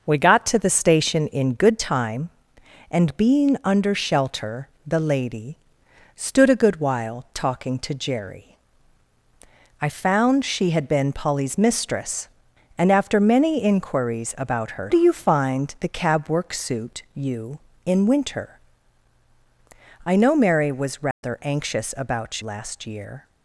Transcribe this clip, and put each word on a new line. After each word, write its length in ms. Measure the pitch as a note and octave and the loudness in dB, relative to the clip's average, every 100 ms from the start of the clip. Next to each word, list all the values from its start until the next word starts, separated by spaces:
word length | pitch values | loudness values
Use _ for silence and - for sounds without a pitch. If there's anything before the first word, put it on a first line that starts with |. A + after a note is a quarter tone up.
We 120 | - D3 | 0 4
got 280 | E3 A3 - | 6 6 4
to 120 | A3 | 0
the 100 | F#3+ | 2
station 580 | - - D#3+ - D#3+ D3+ | 2 4 4 2 -2 -2
in 260 | C#3 C3 | 0 -2
good 260 | A#2+ G#3 A3+ | 4 2 2
time, 520 | - C3+ A2+ A#2 E3 _ _ _ _ - - | -2 -2 -2 -6 -8 _ _ _ _ -20 -4
and 280 | E3+ E3+ - | 2 2 2
being 400 | A3 C#4+ C#4+ C4+ | 2 4 4 2
under 300 | F#3+ G3+ G3+ | 2 0 0
shelter 760 | G3+ - D3 C3+ - G#2+ A#2+ C3+ _ D3 | -2 0 0 0 -4 -8 -10 -12 _ -4
the 120 | E3 | -2
lady 580 | D#3 C#3 B2 A2+ A#2 E3 _ _ _ _ _ | 0 -2 -2 -8 -14 -18 _ _ _ _ _
stood 340 | - - - C4+ | -12 0 4 6
a 60 | |
good 240 | B3+ G#3+ D#3+ | 6 2 2
while 460 | C#3+ B2 A2+ A#2+ - | -2 -2 -6 -10 -14
talking 440 | - C#3 B2 C3 C3 | -4 -4 -4 -6 -6
to 140 | - | -6
Jerry. 600 | C#3 - A#2+ F#2+ F#2+ _ _ _ _ _ _ _ _ _ _ - _ _ _ | -8 -4 -6 -8 -16 _ _ _ _ _ _ _ _ _ _ -20 _ _ _
I 80 | D3 | -6
found 560 | - F#3 G3+ A#3+ C4+ | -2 0 2 4 2
she 240 | - - F3+ | 0 -2 0
had 180 | D#3 C3+ | 0 0
been 260 | D3 C#3 | 0 0
Polly's 440 | - D3+ C#3+ C#3 - | -2 -2 -2 -2 2
mistress, 720 | A3+ A#3 - A2 - - - _ _ _ _ - | 0 0 -4 -6 -6 -10 -12 _ _ _ _ 0
and 160 | F3+ | 4
after 260 | G3 G3 G#3 | 4 2 2
many 420 | G#3 B3 D#4+ D4+ | 4 4 2 0
inquiries 720 | G#3 G3 - C#3 A#2+ A2+ A#2 - | 0 0 0 -4 -2 -4 -8 -8
about 340 | C3 A#2+ A2 | -4 -4 -4
her 180 | - G2 | -8 0
do 100 | F4 | 4
you 140 | E4+ | 4
find 640 | E4 - D3 C3+ C3 C#3+ - | 2 0 2 2 -2 -4 -6
the 80 | F3+ | -8
cab 400 | - F3 D#3 D3 | -2 0 0 0
work 240 | D#3+ - | -4 -4
suit 500 | - - A#2+ A#2 - - | -10 -6 -6 -6 -14 -16
you 440 | - C#3 A#2+ A2+ C#3+ _ _ | -8 -6 -6 -10 -14 _ _
in 220 | - F#3 G3+ | -2 2 2
winter? 540 | C#4+ B3+ - - - _ _ _ _ _ _ _ _ _ _ _ - - - F3 | 2 0 -8 -10 -18 _ _ _ _ _ _ _ _ _ _ _ -20 -20 -12 0
I 80 | |
know 220 | F#3+ A#3+ D#4 | 4 4 4
Mary 340 | G#3 D#3+ D3 | 4 4 0
was 320 | C3 C#3 - | -2 -4 -4
rather 340 | D3 - B2 A#2 | -6 -6 -8 -6
anxious 500 | C#3+ C#3+ - A2 - - | -4 -4 -4 -6 -6 -10
about 440 | C3 A#2+ A2+ - | -6 -6 -6 -10
last 480 | A2 G#2 A2 - A#2 | -10 -10 -12 -12 -12
year." 400 | G#2+ G#2 B2+ _ _ | -12 -12 -16 _ _